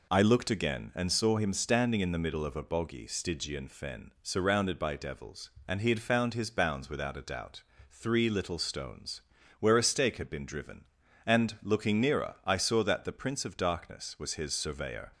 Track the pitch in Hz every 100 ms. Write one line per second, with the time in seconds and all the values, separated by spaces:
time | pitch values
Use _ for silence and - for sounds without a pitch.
0 | _ 95 104 123 - 98 80 64 55 -
1 | 90 - 110 110 104 92 - 120 120 110
2 | 90 85 82 78 73 76 71 82 82 65
3 | 57 - 92 78 73 71 67 - 71 58
4 | - _ - 98 92 101 95 85 78 71
5 | 71 67 57 - - - - 95 117 110
6 | - 123 120 113 107 - 85 69 65 71
7 | 69 69 67 64 50 - _ - - -
8 | 113 117 117 101 87 82 - - 65 50
9 | - - _ _ - _ 107 117 117 -
10 | 127 - 76 76 67 73 65 50 - _
11 | _ _ - 117 113 110 101 107 113 107
12 | 135 120 50 - - 95 - 113 101 90
13 | - - 131 139 110 - 90 82 - -
14 | - - 76 - 76 - - 71 69 55
15 | - _